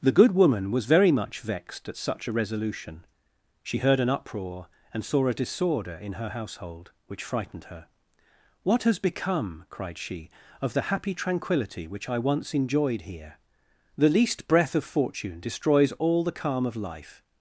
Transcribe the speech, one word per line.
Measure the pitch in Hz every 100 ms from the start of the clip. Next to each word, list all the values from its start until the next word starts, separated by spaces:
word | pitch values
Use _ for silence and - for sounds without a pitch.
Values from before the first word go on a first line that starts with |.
The | 135
Good | 139 226
Woman | 180 175 107 98
was | 120 110
very | 165 196
much | 131 - -
vexed | 107 92 - - -
at | -
such | - - -
a |
resolution. | 113 101 110 110 101 - 82 - _ _ _ _ _
She | - 113
heard | 131 135
an | 123
uproar, | 139 - 107 92 90 87 _ _
and | 113
saw | - 143 131
a |
disorder | 117 127 - 180 139 90 82
in | 101
her | 95 113
household, | 117 107 - 87 85 87 _ _
which | 98
frightened | - 120 101 90
her. | - 85 - _ _ _ _ _ _ _
"What | 175 233
has | 233 196
become," | 185 - - 180 101 78 -
cried | - 92 85
she, | - 87 78 - - -
"of | 131
the | 139 -
happy | 196 208
tranquillity | 185 190 180 - 170 101 - 80
which | 101 -
I | 120
once | 127 143 135
enjoyed | 143 131 143 143 113
here! | 85 85 78 - _ _ _ _ _ -
The | 151
least | 175 233 - -
breath | 165 151
of | 160
fortune | - 156 127 - 101 85
destroys | 113 - 156 143 139
all | - 165 170
the | 170 -
calm | 151 131 123
of | 110
life!" | 98 80 - - _ _